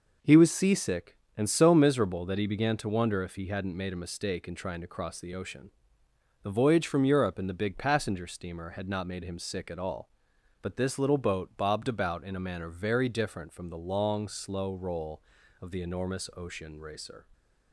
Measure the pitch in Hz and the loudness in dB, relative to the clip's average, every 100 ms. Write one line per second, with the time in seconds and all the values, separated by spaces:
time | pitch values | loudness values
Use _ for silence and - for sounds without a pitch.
0 | _ _ - 156 165 - 190 196 - 87 | _ _ 8 10 10 6 2 2 0 -4
1 | - _ _ - 107 - 160 170 147 123 | -6 _ _ -4 -2 6 8 10 8 4
2 | 101 87 90 98 104 101 113 107 107 107 | 0 0 -4 -2 -2 0 0 0 0 0
3 | 117 98 92 - 92 101 95 87 95 90 | 2 0 -4 -6 -6 -4 -4 -4 -6 -6
4 | 85 - 104 90 - 87 98 85 85 - | -10 -6 -4 -4 -6 -8 -8 -8 -10 -8
5 | 85 - 87 92 92 - 190 _ _ _ | -8 -8 -10 -10 -10 -14 -18 _ _ _
6 | _ _ _ _ 104 101 139 165 160 143 | _ _ _ _ -4 4 6 4 4 2
7 | 135 143 107 98 95 90 104 - 135 147 | 4 4 2 0 -6 -2 -4 -2 0 0
8 | - 92 87 - 90 85 85 98 92 95 | 0 -4 -6 -12 -10 -10 -10 -10 -4 -4
9 | 90 90 87 87 - 95 - 85 92 64 | -4 -6 -8 -10 -8 -8 -8 -6 -4 -6
10 | - _ _ _ _ _ 101 110 131 - | -12 _ _ _ _ _ -8 -2 -2 0
11 | 135 147 110 95 87 - 101 107 120 107 | 2 2 2 0 -4 -2 0 0 -2 -2
12 | 90 85 98 95 92 87 82 82 104 120 | -2 -2 -6 -6 -6 -6 -8 -6 -2 0
13 | 131 113 104 - 76 - 87 85 87 98 | 0 -2 -4 -6 -14 -12 -12 -10 -4 0
14 | 107 104 104 - - 98 98 92 92 85 | 0 0 -4 -8 -8 -4 -4 -4 -4 -4
15 | 78 76 _ _ _ _ 92 92 87 90 | -6 -10 _ _ _ _ -10 -6 -4 -4
16 | 92 95 - - 87 - 78 76 78 76 | -4 -4 -8 -10 -10 -10 -12 -14 -14 -14
17 | - - _ _ _ _ _ | -16 -18 _ _ _ _ _